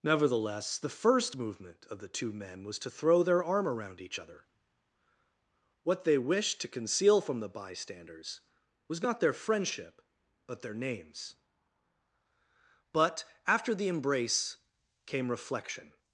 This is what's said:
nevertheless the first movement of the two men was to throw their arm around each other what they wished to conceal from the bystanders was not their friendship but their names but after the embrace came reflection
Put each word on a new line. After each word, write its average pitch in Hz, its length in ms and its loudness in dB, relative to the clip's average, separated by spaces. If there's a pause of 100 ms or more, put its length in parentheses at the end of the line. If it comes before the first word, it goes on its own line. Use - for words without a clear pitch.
nevertheless 123 760 2
the 139 120 -6
first 240 480 2
movement 101 540 -10
of 101 100 -10
the 98 100 -14
two 113 220 -6
men 98 340 -10
was 104 140 -8
to 123 120 -8
throw 170 320 6
their 175 200 4
arm 190 240 0
around 104 340 -6
each 90 180 -8
other - 280 -14 (1400)
what 185 200 0
they 151 140 6
wished 170 440 0
to - 60 -6
conceal 185 540 4
from 127 180 -4
the 104 100 -6
bystanders 90 920 -14 (460)
was 165 140 -6
not 233 200 -2
their 147 120 4
friendship 175 680 -4 (460)
but 120 140 -10
their 107 140 -10
names 110 600 -8 (1600)
but 156 320 2 (220)
after 226 280 2
the 196 120 0
embrace 139 680 0 (480)
came 127 240 -2
reflection - 600 -6 (220)